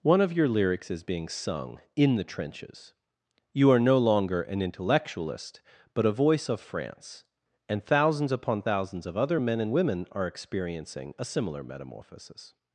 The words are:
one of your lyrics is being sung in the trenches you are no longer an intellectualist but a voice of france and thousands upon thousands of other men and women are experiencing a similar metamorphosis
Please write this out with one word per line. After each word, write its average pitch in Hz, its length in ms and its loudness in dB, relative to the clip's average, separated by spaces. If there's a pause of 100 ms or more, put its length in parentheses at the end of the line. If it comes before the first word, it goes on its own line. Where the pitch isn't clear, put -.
one 170 160 6
of 190 140 2
your 165 140 2
lyrics 98 420 2
is 85 140 -6
being 82 260 -4
sung 65 500 -8 (160)
in 139 200 4
the 98 80 0
trenches - 720 -12 (580)
you 139 160 6
are 127 100 8
no 131 200 6
longer 101 420 2
an 98 180 -4
intellectualist 92 1000 -4 (320)
but 110 140 2
a 107 40 4
voice 147 380 2
of 120 100 -2
france - 680 -10 (440)
and 104 140 -2
thousands 147 480 2
upon 117 320 -2
thousands 98 460 -4
of 85 100 -6
other 143 240 0
men 117 200 0
and 110 120 -2
women 117 400 0
are 95 160 -4
experiencing 85 920 -8
a 127 60 -8
similar 82 400 -4
metamorphosis 64 920 -16 (180)